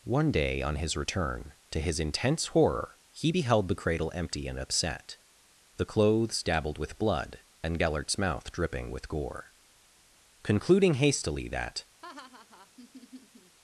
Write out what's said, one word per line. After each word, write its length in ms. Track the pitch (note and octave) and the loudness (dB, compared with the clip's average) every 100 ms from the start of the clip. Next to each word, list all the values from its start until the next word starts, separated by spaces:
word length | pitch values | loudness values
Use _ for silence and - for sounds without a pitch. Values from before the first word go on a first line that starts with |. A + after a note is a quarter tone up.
One 280 | A2+ B2+ D#3 | 0 2 4
day, 320 | F#2 C#2 C2+ | 2 2 0
on 140 | C2+ C#2+ | -2 -2
his 200 | D#2+ - | -2 -2
return, 560 | C#2+ G2 D2 A#1+ B1 - _ | -2 -2 -2 -4 -10 -18 _
to 100 | D#2+ | -4
his 200 | D#2 D#2+ | -2 -2
intense 480 | D#2 - B2 D#3 - | -2 0 0 0 2
horror, 500 | E3 B2 G#2+ - - _ | 4 4 2 -6 -12 _
he 200 | - D3+ | -4 0
beheld 380 | F3+ B2 A2 F#2 | 0 2 2 2
the 80 | G2 | 0
cradle 360 | F2 E2 D#2+ F2 | 0 0 -2 -2
empty 320 | E2 D2+ C2+ | -6 -6 -6
and 100 | C2 | -6
upset, 600 | C2+ - E2+ - - - _ _ _ _ _ - | -4 -2 -2 -4 -12 -20 _ _ _ _ _ -4
the 80 | |
clothes 580 | - A2 G#2+ A2 A2+ - | 0 4 6 4 2 -2
dabbled 360 | - E2 D2+ D2+ | 0 0 0 -4
with 200 | D#2 - | -8 -2
blood, 420 | G#2+ D#2 - - _ _ | 0 0 -4 -12 _ _
and 180 | D#2+ E2 | -4 0
Gellert's 400 | E2+ D2+ C#2 - | 0 0 -2 -2
mouth 340 | F#2+ C#2 - | 0 -2 -6
dripping 400 | - E2 B1+ A#1+ | -4 -2 -2 -8
with 180 | B1+ - | -10 -6
gore. 460 | D#2 C2 - - _ _ _ _ _ _ _ _ _ | -6 -4 -8 -14 _ _ _ _ _ _ _ _ _
Concluding 520 | - G#2 - G3 F#3+ | 0 2 6 6 6
hastily 540 | C3 D3 C3+ - C#2 A#1+ | 6 4 2 -2 -4 -4
that 380 | B1+ A#1 - - _ F4 C#4+ C4 B3 A3+ G3+ F#3+ - A#3+ C4 - B3+ A3+ A3 F3+ _ | -6 -6 -8 -14 _ -18 -18 -20 -20 -20 -20 -20 -20 -20 -20 -20 -20 -20 -20 -20 _